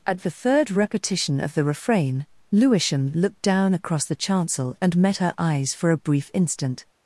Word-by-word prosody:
At 190 -1 -2
the 185 - -3
third 260 - +1
repetition 195 -7 0
of 145 - -5
the 155 - +1
refrain, 145 - -1 0.3
Lewisham 195 - +3
looked 195 +5 -1
down 195 -1 +3
across 160 -4 -2
the 160 - -4
chancel 165 -10 -1
and 180 -2 +2
met 195 +2 +3
her 180 -3 -1
eyes 145 -5 0
for 170 - +1
a 165 - +2
brief 145 -1 -2
instant.... 145 -7 -2
175 Hz, 180 wpm, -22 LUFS, 145-195 Hz, 0.3 s, Lewisham